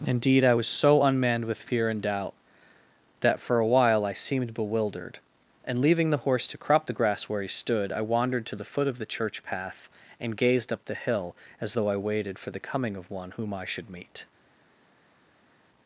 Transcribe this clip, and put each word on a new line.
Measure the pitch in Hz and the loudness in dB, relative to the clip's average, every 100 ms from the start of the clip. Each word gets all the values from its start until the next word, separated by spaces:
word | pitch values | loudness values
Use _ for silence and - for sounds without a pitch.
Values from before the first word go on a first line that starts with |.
| 147 | 0
Indeed | 123 135 135 | 0 4 6
I | 127 | 6
was | 117 113 | 4 2
so | - 147 147 | 2 6 6
unmanned | 139 131 123 117 113 | 6 4 2 0 -2
with | 110 | -6
fear | - 120 113 | -2 0 0
and | 110 | 0
doubt | 101 101 95 _ _ _ _ _ _ _ _ _ | -2 -2 -4 _ _ _ _ _ _ _ _ _
that | 120 - | 0 0
for | - 120 | 0 2
a | 110 | 4
while | 127 120 110 | 6 6 4
I | 101 | 0
seemed | 98 - 131 120 | -2 -2 -2 -2
bewildered, | 113 104 110 107 92 92 - _ _ _ _ | -4 -2 0 -2 -4 -12 -16 _ _ _ _
and | - 123 | -4 2
leaving | 143 170 160 | 4 4 2
the | 143 | 2
horse | 139 127 - | 2 0 -2
to | - | -10
crop | - 151 - | 2 2 2
the | |
grass | 127 110 101 | 0 0 0
where | - 104 | -4 -4
he | 98 | -4
stood, | - - 117 98 | -6 -2 0 0
I | 107 | -4
wandered | 110 117 127 123 113 | 0 0 0 -2 -4
to | 104 | -10
the | |
foot | 104 - 139 | -6 -2 -2
of | 123 | -4
the | 110 | -8
church | - 113 - | -4 -4 -4
path | - 95 92 - - - - - | -8 -6 -6 -12 -20 -20 -20 -8
and | 117 107 | -8 2
gazed | 123 127 - | 2 2 0
up | 113 - | -6 -6
the | 107 | -6
hill | - 110 87 - - - | -2 -2 -4 -10 -20 -8
as | 107 | -4
though | 117 104 | 0 0
I | 101 | 0
waited | 104 107 98 92 | 0 -2 -4 -8
for | - | -10
the | 98 | -10
coming | - 139 120 98 | -6 -4 -2 -6
of | 90 | -8
one | 98 92 - | -10 -8 -8
whom | 107 | -6
I | 98 92 | -6 -6
should | - 87 | -8 -8
meet. | 90 - - - _ _ _ _ _ _ _ _ _ _ _ _ _ _ _ | -16 -14 -14 -16 _ _ _ _ _ _ _ _ _ _ _ _ _ _ _